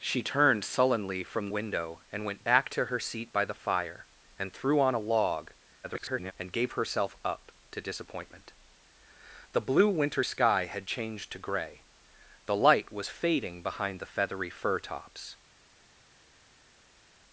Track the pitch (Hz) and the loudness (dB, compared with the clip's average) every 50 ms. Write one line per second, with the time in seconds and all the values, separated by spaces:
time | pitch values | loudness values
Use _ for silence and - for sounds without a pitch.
0 | - - - 131 107 - - 139 147 143 120 104 95 - - - 131 131 123 110 | -4 -2 -2 -2 -2 0 2 6 6 6 6 4 0 -2 4 4 6 6 6 2
1 | 101 95 95 92 90 - - 113 101 101 98 104 110 107 98 87 85 82 82 - | 2 -2 -2 -4 -4 -2 -2 -2 -2 0 -2 -2 -2 -2 -2 -2 -2 -4 -8 -12
2 | - - - 104 104 104 101 - - 120 123 131 131 - - 139 127 - 127 117 | -14 -8 -6 -4 -4 -4 -6 -4 2 4 4 4 4 2 -4 -4 -2 0 -2 -4
3 | - - - 113 117 113 - 104 101 98 104 - - 104 95 90 87 82 87 - | -4 -4 -6 -8 -8 0 0 0 0 0 -4 -4 -2 0 0 0 0 -4 -8 -12
4 | - - - - - - - - 98 98 - - - 135 151 147 139 131 127 113 | -18 -20 -20 -20 -20 -20 -8 -8 -8 -6 -6 -2 0 2 4 4 4 4 2 0
5 | 104 110 113 110 104 92 82 78 82 - - - - - - - - 95 98 - | 0 2 2 4 4 2 0 -2 -6 -10 -20 -20 -20 -20 -20 -14 -10 -8 -8 -8
6 | - - 127 123 90 95 - - 92 92 - 117 123 120 - 123 113 - - 117 | -6 -4 -4 -4 -4 -8 -8 -8 -10 -4 0 -2 -2 0 0 -4 -4 0 0 0
7 | 101 98 - - - 98 85 - - - - - - - - 101 92 95 92 - | 0 0 -4 -6 -4 -4 -4 -4 -8 -20 -20 -20 -20 -10 -10 -8 -6 -6 -8 -8
8 | 87 - - 90 85 - - - - - - - - - - _ _ - - - | -10 -10 -8 -10 -10 -10 -14 -20 -20 -20 -20 -20 -20 -20 -20 _ _ -20 -20 -20
9 | - - - - - - - - - - - 123 113 113 135 165 208 214 196 160 | -20 -20 -20 -20 -20 -20 -20 -20 -20 -2 -2 -2 0 4 4 6 6 6 4 2
10 | 143 147 - 139 127 - - - 127 117 104 95 90 90 - 101 98 - - - | 0 0 0 -2 -2 -2 0 4 4 4 4 2 0 -2 -6 -8 -6 -6 -6 -4
11 | 113 110 110 104 - - - 92 - 98 98 92 82 78 76 - - - - - | -4 -6 -6 -8 -10 -10 -12 -10 -4 -2 -2 -2 -2 -4 -10 -18 -20 -20 -20 -20
12 | - - - - - - - - - - 101 101 117 147 147 110 - - 107 104 | -20 -20 -20 -20 -20 -20 -20 -14 -4 -2 0 6 6 6 6 6 2 -6 -8 -6
13 | 101 - - - - 170 165 139 110 92 87 87 87 95 - - 104 98 95 87 | -6 -6 -6 -2 0 2 2 2 0 -4 -10 -6 -6 -6 -4 -2 -4 -4 -4 -6
14 | 95 - - 107 101 95 98 95 92 87 - - - 107 95 87 - - 80 71 | -10 -6 -2 -2 0 0 0 -4 -4 -6 -6 -2 0 0 0 0 -2 -6 -10 -10
15 | - - - - - - - - _ _ - _ - _ - _ - - - - | -10 -14 -16 -16 -16 -16 -16 -20 _ _ -20 _ -20 _ -20 _ -20 -20 -20 -20
16 | - _ - - - - - - - - - _ - - - - - - _ - | -20 _ -20 -20 -20 -20 -20 -20 -20 -20 -20 _ -20 -20 -20 -20 -20 -20 _ -20
17 | _ _ - - - - | _ _ -20 -20 -20 -20